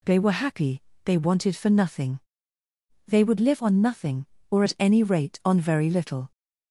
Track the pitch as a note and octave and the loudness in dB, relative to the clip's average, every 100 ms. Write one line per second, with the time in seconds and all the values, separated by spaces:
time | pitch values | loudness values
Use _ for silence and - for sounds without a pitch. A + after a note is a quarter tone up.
0 | - F#3 G#3 F3+ C4+ - C#3+ C3 - - | 0 0 0 -2 -6 -4 -4 -4 -12 -10
1 | - F3+ D#3 F#3 G3 E3+ G#3+ G#3 F3+ - | -2 0 0 0 -2 -2 0 2 0 -4
2 | C3 C3 _ _ _ _ _ _ _ _ | -8 -8 _ _ _ _ _ _ _ _
3 | - G#3+ G#3+ G#3 A#3+ D4 A3+ G3 A#3 A#3 | 0 2 2 2 0 0 2 2 2 -2
4 | D3+ C3 C3+ - _ G3+ G3+ - G3 A3 | -6 -6 -10 -20 _ 0 0 0 2 2
5 | G#3 F3 C#3+ - F#3 F#3 E3 D#3 D#3+ F3+ | 2 0 -2 -4 0 0 2 0 0 -2
6 | D#3 C3 C3 _ _ _ _ | -4 -8 -10 _ _ _ _